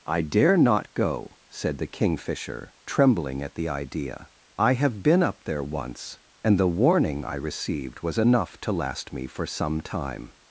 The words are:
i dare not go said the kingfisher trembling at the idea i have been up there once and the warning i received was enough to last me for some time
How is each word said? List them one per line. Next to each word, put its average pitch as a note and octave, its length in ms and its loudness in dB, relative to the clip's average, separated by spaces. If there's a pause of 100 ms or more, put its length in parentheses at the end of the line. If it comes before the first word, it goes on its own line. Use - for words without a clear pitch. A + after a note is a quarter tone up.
i E2 160 0
dare A2 360 4
not A#2+ 360 4
go D#2 440 -2 (120)
said D2+ 280 -4
the D#2 100 -4
kingfisher - 840 -4 (120)
trembling D#2+ 560 2
at C#2+ 140 -8
the E2 140 -4
idea C#2+ 600 -6 (280)
i A#2 160 4
have A#2+ 300 0
been E3+ 180 6
up B2+ 220 -2
there D2 200 -2
once C#2 560 -8 (240)
and G#2 160 4
the F#2 80 4
warning F2+ 560 2
i B1+ 120 -6
received C#2+ 680 -6
was E2 160 -2
enough A#2 440 2
to A#2 100 -4
last D2+ 420 -4
me C2 140 -8
for E2 180 -6
some D#2 360 -4
time B1+ 520 -8 (160)